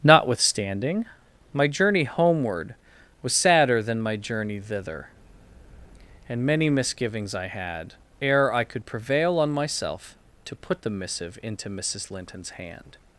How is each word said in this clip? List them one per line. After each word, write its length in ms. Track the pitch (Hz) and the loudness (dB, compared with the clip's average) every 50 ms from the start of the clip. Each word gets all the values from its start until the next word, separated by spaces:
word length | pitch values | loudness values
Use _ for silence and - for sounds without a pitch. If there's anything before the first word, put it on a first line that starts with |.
| - | 10
Notwithstanding, 1000 | 156 156 160 - 123 120 - - - - - 101 98 98 101 117 143 180 214 226 - - _ _ _ _ _ _ _ - | 8 8 8 8 2 0 0 0 0 0 -2 -4 -4 -4 -4 -2 -2 -2 -2 -4 -6 -12 _ _ _ _ _ _ _ 0
my 140 | 143 143 | 0 0
journey 380 | 147 143 - 190 208 202 185 147 | 0 2 2 2 4 4 2 0
homeward 680 | 120 - - 170 170 170 156 131 110 92 85 80 123 120 _ _ - - - - _ _ _ | 0 2 4 4 4 4 4 0 -2 -2 -4 -6 -10 -14 _ _ -20 -20 -20 -20 _ _ _
was 120 | - 127 - | -4 0 0
sadder 500 | - - 185 170 160 147 127 120 113 107 | 4 4 6 6 8 6 6 4 2 2
than 180 | 113 113 113 | 0 -2 -2
my 140 | 113 110 107 | 0 -2 -4
journey 440 | 104 101 - 117 110 107 104 104 101 | -4 -4 -4 -4 -4 -2 -4 -6 -8
thither; 500 | 101 104 107 101 95 82 80 71 - - - - - - - - - - - - - - - - - - - - - - - - - | -6 -6 -6 -6 -6 -6 -10 -10 -12 -16 -20 -20 -20 -20 -20 -20 -20 -20 -20 -20 -20 -20 -20 -20 -20 -20 -20 -20 -20 -20 -20 -20 -12
and 160 | - 123 120 123 | -8 -4 -2 0
many 280 | 143 151 156 160 151 | 2 2 2 4 2
misgivings 640 | 143 135 123 - - - 123 110 107 110 104 95 - | 2 2 0 -2 -2 -2 -4 -4 -4 -6 -6 -6 -6
I 100 | 92 92 | -6 -6
had, 480 | 92 - 98 92 87 85 80 82 104 - - - _ - _ | -6 -8 -8 -8 -6 -8 -8 -10 -12 -16 -20 -20 _ -10 _
ere 320 | 139 139 139 139 139 127 113 | 0 2 4 4 4 4 2
I 100 | 123 113 | 0 -2
could 220 | - - 123 - | -2 -6 -10 -8
prevail 540 | - - 113 113 - 139 147 160 180 175 165 | -6 -10 -8 -2 0 0 2 2 2 2 2
on 100 | 151 151 | 2 2
myself 640 | 147 147 147 151 - - - 78 78 - - - - _ _ - _ _ _ | 0 -2 -2 -2 -4 -4 -4 -4 -6 -8 -12 -20 -20 _ _ -20 _ _ _
to 100 | - - | -14 -14
put 280 | - - - - - - | -14 -6 -6 -6 -4 -2
the 60 | 113 | -6
missive 480 | 104 95 92 87 - - 85 85 - - - | -4 -4 -6 -8 -8 -8 -8 -10 -10 -10 -10
into 240 | 113 107 101 - | -10 -10 -8 -8
Missus 420 | 104 101 92 92 - - 101 - - | -8 -8 -6 -6 -6 -8 -8 -10 -10
Linton's 420 | 104 95 90 - - 92 90 - | -10 -12 -12 -12 -14 -14 -14 -14
hand. 440 | - - 92 85 82 - - - - - _ _ _ | -12 -12 -12 -12 -14 -16 -18 -20 -20 -20 _ _ _